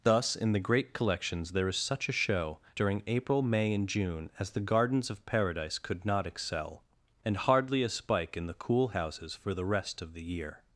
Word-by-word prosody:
Thus 115 +2 +5
in 110 -1 +1
the 105 - +3
great 120 +8 +2
collections 90 -5 -1
there 95 0 +1
is 95 -1 0
such 135 +5 0
a - - 0
show 85 -10 +1 0.2
during 100 0 +1
April, 130 +4 +2
May, 110 -4 +2
and 100 -1 0
June 90 -5 -2
as 100 -1 -4
the 105 - -3
Gardens 120 +5 +3
of 105 -1 -9
Paradise 85 -8 0
could 85 - -6
not 100 -2 +1
excel, 85 - -5 0.4
and 105 -2 +1
hardly 130 +4 +4
a 115 - 0
spike 85 - -1
in 85 - -4
the 85 - -7
cool 120 +5 +2
houses 80 -6 -5
for 100 0 -4
the 90 -1 -3
rest 100 -1 -1
of 80 -2 -11
the 85 0 -11
year. 85 -3 -7
100 Hz, 205 wpm, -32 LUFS, 90-115 Hz, 0.4 s, Thus